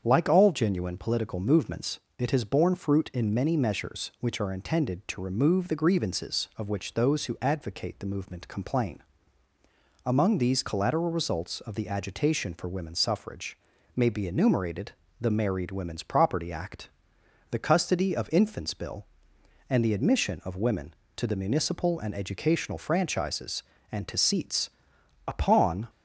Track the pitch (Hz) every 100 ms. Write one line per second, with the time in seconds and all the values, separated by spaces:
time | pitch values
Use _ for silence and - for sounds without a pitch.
0 | 117 135 160 165 208 147 107 90 90 87
1 | - 117 107 92 98 160 123 82 - -
2 | _ - 123 131 107 139 175 180 - 147
3 | - 123 110 110 143 165 120 101 - -
4 | - _ 120 - 98 92 - 160 131 90
5 | - - 92 98 147 185 175 151 156 190
6 | 104 85 - - - - 101 104 - -
7 | 127 151 - 117 127 151 113 - 90 -
8 | 98 98 92 87 - - - 131 101 -
9 | _ _ _ _ _ _ _ _ _ _
10 | 127 131 185 185 123 131 - 101 104 156
11 | 170 165 - 87 85 - - 107 101 101
12 | 98 - 151 156 92 85 90 92 82 85
13 | - 104 - - - - _ _ _ -
14 | 120 107 95 101 233 127 90 82 104 -
15 | _ _ 117 107 104 92 87 95 87 82
16 | - 147 160 87 85 82 98 - - _
17 | _ _ _ _ _ 117 - 170 - 175
18 | 196 127 110 165 214 - 76 - 78 107
19 | - _ _ _ _ _ _ 127 113 101
20 | 147 262 - 82 - 92 117 95 71 -
21 | _ - - 98 95 143 - 165 175 170
22 | 107 104 95 95 156 165 - 85 - 175
23 | 185 - 76 - - - _ _ _ 104
24 | 98 185 - 196 - - - _ _ _
25 | _ _ - - - 220 98 85 117 _